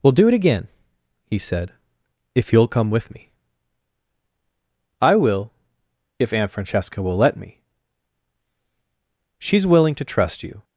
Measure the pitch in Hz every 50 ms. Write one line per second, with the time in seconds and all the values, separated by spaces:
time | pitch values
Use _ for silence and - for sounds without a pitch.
0 | - 139 127 175 208 233 247 233 180 170 120 85 - - _ _ _ _ _ _
1 | _ _ _ _ _ _ 107 101 - - 90 87 87 - _ _ _ _ _ _
2 | _ _ _ _ _ _ _ 127 113 - - 113 117 117 - 120 110 107 107 113
3 | - - - - _ _ _ _ _ _ _ _ _ _ _ _ _ _ _ _
4 | _ _ _ _ _ _ _ _ _ _ _ _ _ _ _ _ _ _ _ _
5 | 127 143 196 220 165 110 101 98 104 113 _ _ _ _ _ _ _ _ _ _
6 | _ _ _ _ 123 107 117 110 107 98 - 104 98 - - 101 92 - - -
7 | 95 92 90 92 117 117 - - 95 - _ _ _ _ _ _ _ _ _ _
8 | _ _ _ _ _ _ _ _ _ _ _ _ _ _ _ _ _ _ _ _
9 | _ _ _ _ _ _ _ _ - - - 208 190 185 170 165 160 156 147 -
10 | 139 - - - 92 82 - - - 67 - 104 _ _ _